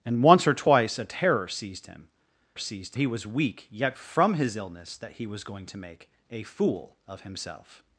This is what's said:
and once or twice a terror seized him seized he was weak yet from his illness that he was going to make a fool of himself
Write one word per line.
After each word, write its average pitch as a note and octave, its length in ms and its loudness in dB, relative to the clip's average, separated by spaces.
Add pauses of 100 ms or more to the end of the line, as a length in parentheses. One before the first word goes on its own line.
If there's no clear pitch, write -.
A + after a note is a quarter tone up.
and A#2 180 0
once E3+ 240 10
or D3 60 4
twice B2+ 440 4
a A2+ 80 -8
terror B2 420 -2
seized F#2+ 400 -12
him D2+ 200 -20 (500)
seized - 400 -10
he C#3 120 0
was A2+ 220 -4
weak B2 420 -4
yet B2 280 -4
from F#3+ 380 2
his B2+ 220 -2
illness F2 400 -12
that - 160 -16
he A#2 140 -10
was G#2 180 -10
going G2 220 -12
to G2+ 120 -14
make F2 300 -16 (240)
a A2 120 -10
fool A#2+ 520 -4 (100)
of F#2+ 160 -14
himself - 640 -14 (140)